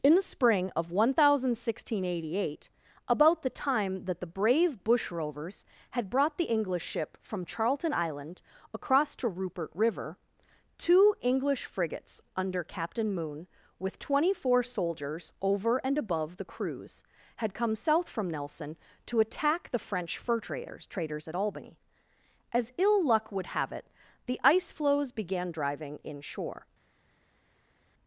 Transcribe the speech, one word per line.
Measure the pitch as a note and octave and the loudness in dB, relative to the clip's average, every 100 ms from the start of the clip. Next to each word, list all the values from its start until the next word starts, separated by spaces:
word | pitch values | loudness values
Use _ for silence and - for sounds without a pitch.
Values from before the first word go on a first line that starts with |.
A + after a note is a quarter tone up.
In | C#4+ | 6
the | F4 | 6
spring | - - A#3+ G3+ F#3 | 4 2 4 4 0
of | - E3+ | -2 -2
one | F3+ A#3 | 2 2
thousand | C4+ C#4+ C#4+ B3+ | 4 4 4 2
six | A#3 - - - | 0 -2 -4 -4
hundred | G#3 F3+ | -2 -2
eighty | F3 D#3+ F#3 | -2 -2 -2
eight, | E3+ D3+ - _ _ _ - | -2 -6 -16 _ _ _ -2
about | A#3 D4+ E4+ | 6 6 4
the | B3+ | -2
time | - C#4+ B3 G3 F#3+ | -2 -2 0 0 -2
that | F3 F3 | -4 -4
the | E3+ | -6
brave | F#3+ G#3 C#4+ F4 A3+ | 0 4 4 2 0
bush | - A#3+ - | 2 2 0
rovers | E3+ D3+ D3 E3 - - - - | -4 -4 -4 -8 -10 -16 -20 -6
had | B3+ G3 | -6 0
brought | B3 D4+ - | 2 2 0
the | D#4+ | 0
English | A3 F#3 F3+ | 2 2 -2
ship | - F#3 D#3 - | -2 -4 -4 -8
from | - G3 | -8 -6
Charlton | F3+ - A3+ C#4 E4 | -6 0 0 2 0
Island | B3 E3+ C#3+ D3 F3+ _ - - | 0 -2 -4 -8 -12 _ -20 -12
across | - - C4 D4+ - | -12 2 2 2 -2
to | A#3 | -4
Rupert | F3 F#3+ - D#3+ | -2 -4 -4 -8
River, | E3+ A3+ D#3+ B2 F#3+ _ _ _ _ _ - | 0 0 0 -8 -8 _ _ _ _ _ -6
two | - F4+ G#4 - | 4 6 6 4
English | B3 C4 C#4 C4+ | 0 2 0 -2
frigates | - - E3 - - - _ | -4 -4 -4 -4 -6 -8 _
under | - F#3+ F3+ | -4 -2 -2
Captain | - - E3+ - A3 | -4 -6 -4 -2 -2
Moon, | F#3+ D#3 D3 F3+ _ _ _ | -2 -4 -6 -12 _ _ _
with | F#3+ - | -6 -6
twenty | - C#4 E4+ | 0 2 2
four | G4 C4 B3 | 0 2 2
soldiers | A#3+ - E3+ D#3+ C#3+ D#3+ - _ | 2 -2 -2 -2 -6 -6 -10 _
over | G3 G3 A3 B3+ | 0 2 2 0
and | C4 C#4+ | 0 -2
above | A3 D#3+ D#3 - | 0 -2 -2 -6
the | |
crews, | F#3 - F#3 B2+ G2 - - _ - | -12 -4 -4 -4 -8 -12 -14 _ -20
had | - A3 | -6 -6
come | - A#3 | -2 -2
south | A3 - D#4+ F4 | 0 2 2 0
from | - F#3 | -4 -4
Nelson | D#3 C#3+ - D3 D#3+ - _ | -4 -6 -6 -8 -10 -18 _
to | - A#3 | -2 0
attack | A3 - D4+ E4+ - | 0 0 0 -2 -2
the | B3 | -6
French | - F3+ E3+ - | -2 -4 -4 -6
fur | - A#3 | -2 -2
traders | - D3+ - - - | -2 -6 -6 -12 -8
traders | - D#3 D3+ D#3+ | -6 -4 -4 -4
at | |
Albany. | E3+ G#3 D#3 - E3+ _ _ _ _ _ _ _ | -2 -2 -4 -14 -20 _ _ _ _ _ _ _
As | B3 A#3 - | -2 0 2
ill | G4 G#4 | 4 4
luck | D4+ A3 - | 4 2 2
would | G3 F3 | -6 -4
have | D#3+ C#3 | -2 -2
it, | B2 - _ - _ - | -6 -12 _ -20 _ -6
the | B3+ | 2
ice | C4 F4+ - | 4 4 0
floes | - D4 C#4+ C4+ | -2 2 2 0
began | - F3+ F#3 F3+ | -6 -4 -2 -2
driving | D#3+ C#3+ C#3+ D3 D3 | -2 -4 -4 -8 -8
inshore. | - C#3+ - - D#3 - - _ _ _ _ _ _ _ _ _ _ _ _ _ | -10 -10 -8 -6 -6 -8 -14 _ _ _ _ _ _ _ _ _ _ _ _ _